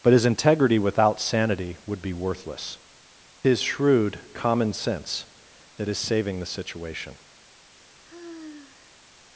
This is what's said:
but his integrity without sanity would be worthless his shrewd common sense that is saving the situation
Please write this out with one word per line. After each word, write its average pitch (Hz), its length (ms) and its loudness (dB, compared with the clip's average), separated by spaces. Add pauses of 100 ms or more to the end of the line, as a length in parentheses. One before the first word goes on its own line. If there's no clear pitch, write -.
but 120 100 8
his 117 120 6
integrity 123 540 4
without 104 400 2
sanity 95 680 -2
would 101 160 -8
be 92 120 -6
worthless 87 680 -8 (640)
his 127 180 4
shrewd 127 600 2 (160)
common 117 360 0
sense - 540 -6 (520)
that 104 120 -4
is 104 80 -4
saving 101 420 -2
the 90 60 -6
situation 82 720 -12 (2250)